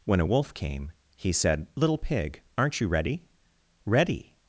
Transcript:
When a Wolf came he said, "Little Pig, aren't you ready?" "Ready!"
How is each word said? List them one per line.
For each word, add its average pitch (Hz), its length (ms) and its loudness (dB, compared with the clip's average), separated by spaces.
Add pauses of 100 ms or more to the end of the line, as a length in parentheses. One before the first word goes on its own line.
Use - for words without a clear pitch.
When 98 140 4
a 82 60 4
Wolf 123 300 0
came 71 380 -8 (240)
he 92 180 -2
said, 78 420 0
"Little 156 220 0
Pig, 80 440 -4 (160)
aren't 139 220 -2
you 110 80 0
ready?" 80 360 -2 (600)
"Ready!" 131 500 0 (160)